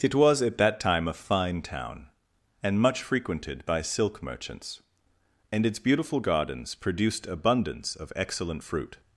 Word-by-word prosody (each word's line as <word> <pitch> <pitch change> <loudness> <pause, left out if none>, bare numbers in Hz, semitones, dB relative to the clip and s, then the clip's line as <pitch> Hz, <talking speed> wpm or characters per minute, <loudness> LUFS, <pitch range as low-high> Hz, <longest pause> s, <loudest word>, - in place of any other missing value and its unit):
It 135 0 +2
was 150 -1 +7
at 115 -4 +1
that 105 +1 +5
time 85 -4 +2
a 80 - -2
fine 90 0 -1
town - - -9 0.6
and 100 +1 +2
much 130 +2 +4
frequented 120 - -3
by 80 -2 0
silk 80 - -1
merchants, 60 -2 -9 0.7
and 105 +1 +2
its 115 -2 +1
beautiful 140 +4 +2
gardens 75 - -1
produced 105 +4 -1
abundance - - 0
of - - -12
excellent 85 -4 -3
fruit. - - -6
105 Hz, 150 wpm, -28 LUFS, 85-125 Hz, 0.7 s, was